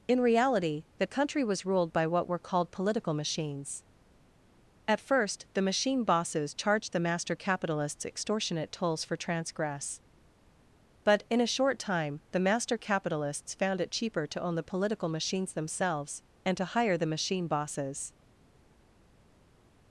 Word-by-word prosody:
In 245 Hz, +2 st, +5 dB
reality, 230 Hz, -, +4 dB
the 190 Hz, -, +1 dB
country 285 Hz, -, +1 dB
was 195 Hz, -6 st, -1 dB
ruled 180 Hz, -3 st, +2 dB
by 165 Hz, -2 st, +3 dB
what 175 Hz, +1 st, +1 dB
were 175 Hz, -1 st, -1 dB
called 175 Hz, -1 st, 0 dB
political 205 Hz, -2 st, 0 dB
machines. 150 Hz, -3 st, -3 dB, 1.0 s
At 215 Hz, -1 st, +4 dB
first 245 Hz, -7 st, +1 dB
the 195 Hz, -, +2 dB
machine 240 Hz, +7 st, +2 dB
bosses 170 Hz, -6 st, +2 dB
charged 210 Hz, +9 st, +1 dB
the 180 Hz, -, 0 dB
master 170 Hz, 0 st, 0 dB
capitalists 160 Hz, -4 st, -1 dB
extortionate 210 Hz, -8 st, -2 dB
tolls 165 Hz, -4 st, -1 dB
for 170 Hz, -, -3 dB
transgress; 165 Hz, -4 st, -4 dB, 1.0 s
but 210 Hz, -1 st, +6 dB
in 235 Hz, 0 st, +4 dB
a 240 Hz, -, +4 dB
short 265 Hz, +3 st, +3 dB
time 160 Hz, -7 st, -2 dB
the 185 Hz, -, +1 dB
master 225 Hz, +6 st, +3 dB
capitalists 175 Hz, -9 st, -2 dB
found 190 Hz, -1 st, 0 dB
it 170 Hz, -, -2 dB
cheaper 220 Hz, -10 st, -1 dB
to 175 Hz, -, -6 dB
own 175 Hz, 0 st, -2 dB
the 165 Hz, -2 st, -4 dB
political 195 Hz, 0 st, -1 dB
machines 180 Hz, +4 st, -1 dB
themselves 160 Hz, -2 st, -2 dB, 0.2 s
and 185 Hz, -1 st, +1 dB
to 190 Hz, -2 st, -3 dB
hire 230 Hz, -7 st, +4 dB
the 165 Hz, -, 0 dB
machine 170 Hz, +3 st, 0 dB
bosses. 150 Hz, -2 st, -3 dB
180 Hz, 145 wpm, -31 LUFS, 160-210 Hz, 1.0 s, but